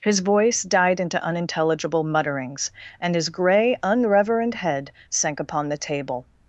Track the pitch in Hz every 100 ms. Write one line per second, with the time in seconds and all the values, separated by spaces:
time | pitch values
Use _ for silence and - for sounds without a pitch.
0 | 214 202 185 208 226 233 185 196 180 185
1 | 175 - - 170 175 170 160 156 160 160
2 | 156 156 151 139 131 139 - - - -
3 | 175 175 165 165 180 202 233 247 185 240
4 | 233 202 208 226 233 226 180 139 139 _
5 | _ - 160 147 147 151 147 147 - 143
6 | 135 127 - _